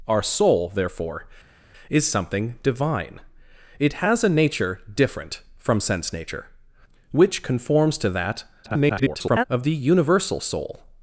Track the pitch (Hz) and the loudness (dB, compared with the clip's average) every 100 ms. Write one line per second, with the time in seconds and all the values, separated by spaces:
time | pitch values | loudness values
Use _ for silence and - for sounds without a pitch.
0 | - 107 - - 208 101 87 98 90 - | 0 0 0 2 4 4 2 -2 -2 -4
1 | 82 76 - - - _ _ - - 151 | -8 -8 -14 -20 -20 _ _ -20 -2 0
2 | 147 104 87 98 113 120 135 120 147 127 | 0 -2 -2 -4 -4 -2 -2 0 -2 -2
3 | - - - - - - - - 143 - | -6 -14 -20 -20 -20 -20 -20 -2 -2 0
4 | 190 233 208 151 156 - 92 92 - 104 | 0 2 4 4 2 0 -4 -4 -8 0
5 | 131 - 78 - - - - 110 - 92 | 0 0 -12 -14 -16 -8 0 0 0 -2
6 | - 82 80 73 - - - _ _ _ | -4 -10 -10 -12 -14 -20 -20 _ _ _
7 | _ 139 190 - - 127 - 151 156 147 | _ 4 4 4 -4 -4 2 2 2 0
8 | 104 92 87 - - _ - 143 143 104 | -2 -2 -4 -6 -12 _ -4 0 2 2
9 | 87 - - 110 254 123 135 160 127 180 | -2 -2 0 0 0 -2 -2 -2 2 2
10 | 147 185 - 71 - 85 - - - - | 4 2 0 -6 -4 -6 -6 -12 -20 -20